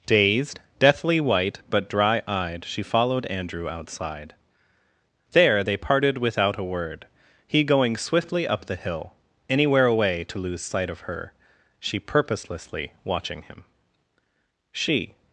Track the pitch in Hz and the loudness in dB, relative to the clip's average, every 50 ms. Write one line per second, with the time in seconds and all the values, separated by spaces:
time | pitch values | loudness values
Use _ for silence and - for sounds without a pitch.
0 | _ - 113 107 101 98 104 120 143 - - - _ _ _ _ 131 139 143 - | _ 4 4 6 6 4 2 0 -2 -4 -10 -18 _ _ _ _ 6 6 6 4
1 | - 160 170 160 151 131 104 90 92 101 - - _ _ - 101 98 - - 101 | 0 0 0 2 2 2 2 2 2 0 -4 -6 _ _ -2 -2 0 0 0 2
2 | 104 107 113 113 - - 101 95 90 85 - - - - - - 101 - - 117 | 2 2 2 0 -2 -4 -4 -4 -4 -4 -6 -10 -10 -10 -8 -8 -6 0 0 2
3 | 120 127 127 127 123 - 95 95 92 85 - 85 85 76 82 85 80 - - - | 2 2 -2 -4 -4 -6 -6 -6 -6 -6 -6 -6 -6 -6 -6 -8 -10 -12 -10 -10
4 | - 78 76 76 76 76 - _ _ _ _ _ _ _ _ _ _ _ _ _ | -8 -8 -8 -10 -14 -18 -20 _ _ _ _ _ _ _ _ _ _ _ _ _
5 | _ _ _ _ _ _ - 165 180 143 107 101 95 101 101 98 - - 139 135 | _ _ _ _ _ _ 4 6 6 6 4 2 2 0 -2 -4 0 0 2 4
6 | 139 139 131 131 120 117 - 117 98 101 98 - 95 92 90 87 85 80 73 - | 4 2 0 0 -2 0 2 2 0 2 0 -2 -6 -4 -4 -4 -4 -6 -8 -14
7 | - _ _ _ _ _ _ _ _ _ - 151 151 143 143 139 127 117 113 110 | -16 _ _ _ _ _ _ _ _ _ 0 0 2 4 4 4 4 2 0 -4
8 | - - 160 170 165 - 175 175 165 110 107 - - - 95 87 - 98 85 78 | -2 0 0 0 0 0 -4 -4 -2 -2 -4 -4 -4 -8 -10 -6 -4 -6 -6 -6
9 | - - _ _ _ _ _ _ _ - 131 139 151 147 135 135 131 123 113 110 | -8 -12 _ _ _ _ _ _ _ -2 0 2 2 4 4 4 4 4 4 2
10 | 107 98 90 85 82 - - 98 92 92 90 85 - - - 98 92 87 85 - | 2 2 0 -2 -6 -8 -6 -6 -4 -4 -6 -6 -8 -4 -4 -4 -2 -4 -6 -10
11 | - - 87 82 82 90 _ _ _ _ _ _ _ _ _ _ - - - 101 | -10 -10 -8 -8 -10 -14 _ _ _ _ _ _ _ _ _ _ -8 -6 -6 -6
12 | _ - - 151 143 - 113 - - - 87 82 - - - 80 73 - _ _ | _ 0 0 0 0 0 -4 -6 -6 -10 -12 -12 -10 -10 -8 -8 -8 -10 _ _
13 | _ 95 92 85 - - 78 76 - - - - - _ _ _ _ _ _ _ | _ -4 -4 -4 -4 -8 -10 -12 -12 -18 -20 -20 -20 _ _ _ _ _ _ _
14 | _ _ _ _ _ _ _ _ _ _ _ _ _ _ _ - - - 156 113 | _ _ _ _ _ _ _ _ _ _ _ _ _ _ _ -6 -2 0 0 -2
15 | 87 98 - _ _ _ | -2 -6 -14 _ _ _